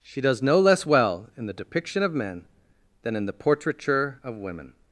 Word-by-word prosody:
She 135 Hz, -, -11 dB
does 135 Hz, -2 st, +1 dB
no 145 Hz, +7 st, +4 dB
less 190 Hz, -3 st, +5 dB
well 115 Hz, -, +3 dB
in 115 Hz, -4 st, -10 dB
the 100 Hz, -, -8 dB
depiction 170 Hz, +4 st, -5 dB
of 195 Hz, -5 st, 0 dB
men 95 Hz, -, -6 dB, 0.6 s
than 115 Hz, -1 st, -5 dB
in 105 Hz, -1 st, -4 dB
the 100 Hz, -, -6 dB
portraiture 145 Hz, -1 st, -1 dB
of 120 Hz, -3 st, -10 dB
women. 85 Hz, -10 st, -12 dB
135 Hz, 195 wpm, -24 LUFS, 100-150 Hz, 0.6 s, less